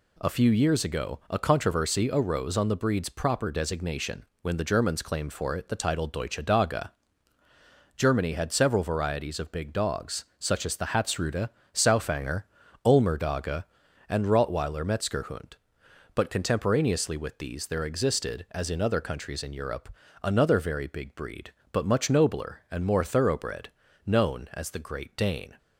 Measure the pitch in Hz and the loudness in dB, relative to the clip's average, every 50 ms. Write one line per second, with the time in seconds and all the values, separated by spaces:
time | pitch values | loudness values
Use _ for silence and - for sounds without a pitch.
0 | _ _ _ - - - - - 120 120 110 104 139 160 160 - - 87 78 78 | _ _ _ -4 -4 -2 2 4 6 6 6 6 4 4 4 2 0 -2 -2 -2
1 | 62 50 65 - _ _ - 98 - - 151 147 - 95 82 82 80 - - 101 | -4 -4 -6 -10 _ _ -4 -2 4 4 2 4 4 2 2 2 0 0 0 0
2 | 107 135 135 143 123 90 - 69 65 67 87 104 104 107 104 85 - 110 104 98 | 0 2 2 0 0 0 0 -2 -2 -2 0 0 2 2 0 0 0 0 0 0
3 | 87 - _ - - 135 127 - 113 95 73 78 80 - 95 82 87 85 76 69 | -2 -4 _ -2 -2 -2 0 0 -2 -4 -2 -2 -2 -2 -4 -4 -4 -4 -4 -4
4 | - - - - - _ _ _ _ 90 85 82 82 - 104 113 120 98 82 76 | -4 -6 -8 -10 -14 _ _ _ _ -4 -2 -2 0 2 2 2 2 2 0 -2
5 | - - 85 78 76 76 - - 76 67 73 90 - - - - - 80 80 80 | -4 -4 -4 -4 -4 -6 -6 -4 -4 -2 -2 -4 -4 -8 -8 -2 0 0 0 0
6 | 80 78 - 73 62 - - - 78 - 104 113 120 - 62 - - - _ _ | -2 -4 -4 -6 -6 -4 -6 -6 0 2 4 4 2 2 -2 -8 -8 -10 _ _
7 | _ _ _ _ _ _ _ _ _ _ _ _ _ - _ _ _ _ _ - | _ _ _ _ _ _ _ _ _ _ _ _ _ -20 _ _ _ _ _ 2
8 | 131 135 131 110 90 82 - 90 82 82 - - 135 143 117 101 85 87 82 78 | 4 4 4 4 2 0 0 -2 -4 -2 2 2 4 4 4 2 2 2 0 0
9 | 76 73 73 71 76 76 76 - 80 - - 87 78 73 - 98 107 98 62 50 | 0 -2 -2 -4 -6 -6 -6 -8 -8 -6 -6 -8 -8 -4 -2 -2 0 0 -2 -4
10 | - - - - - _ _ _ - - 98 - - 82 - - 82 - - 110 | -6 -8 -8 -10 -10 _ _ _ -2 -2 -2 0 0 -6 -4 -4 -4 0 0 0
11 | 113 - - - 87 78 73 85 107 - _ _ _ _ _ - - 117 113 113 | 0 0 -2 -2 -2 -2 -2 -4 -4 -6 _ _ _ _ _ 2 4 4 4 4
12 | - - 76 71 71 65 78 98 - _ _ _ - - - _ _ 117 139 139 | 2 -2 -4 -4 -2 -4 -4 -4 -6 _ _ _ -20 -20 -20 _ _ 6 6 8
13 | 117 90 80 73 82 76 69 69 - 76 73 80 92 _ _ _ _ _ _ _ | 6 4 2 0 0 -2 -2 -2 -4 -4 -6 -6 -6 _ _ _ _ _ _ _
14 | _ _ 95 107 104 98 107 113 120 - 87 82 73 73 76 76 78 92 110 110 | _ _ -2 0 2 4 4 4 4 2 0 -2 -2 -2 -2 -4 -2 -2 -2 -2
15 | - - - 71 64 - 65 - - _ - _ _ _ _ _ _ - - - | -2 -4 -4 -6 -6 -6 -12 -12 -14 _ -20 _ _ _ _ _ _ -20 -20 -20
16 | _ _ _ - 101 - - 98 92 - 120 107 - 101 104 143 160 120 87 80 | _ _ _ 0 0 0 -2 -4 0 0 0 2 2 2 2 4 4 2 2 0
17 | - - 80 76 76 73 - _ 76 64 62 - - - 80 80 78 78 78 82 | -2 -4 -4 -6 -6 -8 -8 _ -10 -10 -8 -10 -8 -6 -4 -4 -4 -4 -4 0
18 | 113 135 - - - - - 65 85 _ - 92 87 82 85 82 101 117 107 82 | 0 0 0 0 -2 -4 -8 -8 -12 _ -6 -4 -2 -2 0 0 0 0 0 -2
19 | - - 80 71 - - 71 69 - 69 69 67 69 67 60 65 _ - - _ | -2 -4 -8 -8 -6 -8 -8 -8 -8 -8 -8 -8 -6 -6 -6 -8 _ -16 -20 _
20 | - - - - - 98 101 110 147 156 143 - 78 85 73 73 69 67 - 76 | -20 -20 -16 -6 -2 2 4 4 6 6 4 2 2 0 -2 -2 -4 -6 -8 -10
21 | 65 67 _ - 76 58 - - - - _ _ _ _ - 98 78 95 117 131 | -10 -10 _ -12 -10 -10 -10 -14 -16 -18 _ _ _ _ -2 -2 2 2 2 2
22 | - - 131 147 160 139 - - - - - - _ _ - 87 90 98 104 95 | 2 4 6 6 6 4 2 -2 -8 -10 -12 -16 _ _ -4 -2 0 2 2 2
23 | 80 - - 127 135 101 78 - - 57 50 50 - - _ _ _ _ _ _ | 2 2 2 2 4 4 2 0 -4 -8 -8 -10 -12 -16 _ _ _ _ _ _
24 | _ 98 101 117 107 78 65 62 - - - - 82 - - 85 78 - 78 69 | _ 2 4 4 4 2 0 -6 -10 -10 -10 -8 -8 -6 -8 -10 -8 -8 -8 -10
25 | 71 - _ - 107 101 82 60 50 50 - _ _ _ _ | -10 -10 _ 0 0 0 0 -4 -8 -14 -18 _ _ _ _